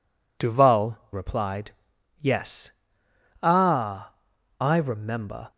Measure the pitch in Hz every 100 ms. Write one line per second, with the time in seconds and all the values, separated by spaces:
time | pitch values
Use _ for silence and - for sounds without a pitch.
0 | _ _ _ _ 123 113 135 110 110 110
1 | _ 98 - 120 98 98 107 _ _ _
2 | _ _ 139 113 - - - _ _ _
3 | _ _ _ _ 165 180 185 143 107 95
4 | - _ _ _ _ _ 135 165 139 107
5 | 107 117 104 113 -